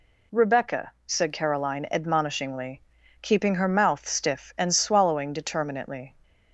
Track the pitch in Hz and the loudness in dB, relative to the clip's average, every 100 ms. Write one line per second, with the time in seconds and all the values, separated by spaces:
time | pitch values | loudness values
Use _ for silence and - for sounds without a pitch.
0 | _ _ _ 220 214 240 233 147 - _ | _ _ _ 2 4 4 2 -6 -8 _
1 | - - 165 - 156 143 139 139 151 170 | -8 -2 -2 0 -2 0 -2 -4 -4 -4
2 | 160 160 151 - 135 131 127 131 _ _ | 0 0 0 -4 -6 -6 -10 -12 _ _
3 | _ _ - 208 202 180 190 190 202 143 | _ _ 0 2 2 2 2 4 4 2
4 | - - 156 131 - - 180 175 - 208 | -4 -4 -2 -4 -8 -4 0 0 4 4
5 | 185 151 143 147 - 165 147 139 - 135 | 4 2 -2 -6 -6 -4 -4 -6 -8 -12
6 | 131 _ _ _ _ | -12 _ _ _ _